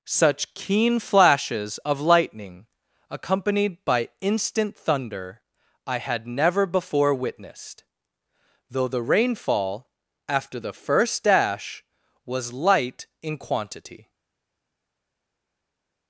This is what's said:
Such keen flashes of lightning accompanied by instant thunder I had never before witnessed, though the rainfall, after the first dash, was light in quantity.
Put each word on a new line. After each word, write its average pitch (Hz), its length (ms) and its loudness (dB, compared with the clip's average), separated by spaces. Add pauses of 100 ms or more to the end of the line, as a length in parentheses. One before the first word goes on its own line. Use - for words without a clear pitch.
Such - 480 0
keen 226 460 0
flashes 139 840 2
of 143 160 0
lightning 110 640 0 (440)
accompanied 196 760 -2
by 120 240 0 (140)
instant 214 540 -2
thunder 104 680 -4 (440)
I 127 120 -2
had 120 280 -4
never 165 400 2
before 147 480 2
witnessed, 117 680 -8 (880)
though 127 180 0
the 123 140 -2
rainfall, 123 880 0 (380)
after 135 320 -2
the 104 140 -6
first - 500 0
dash, 123 600 2 (420)
was 123 280 -6
light 143 540 0 (140)
in 156 160 -6
quantity. - 680 -8 (2000)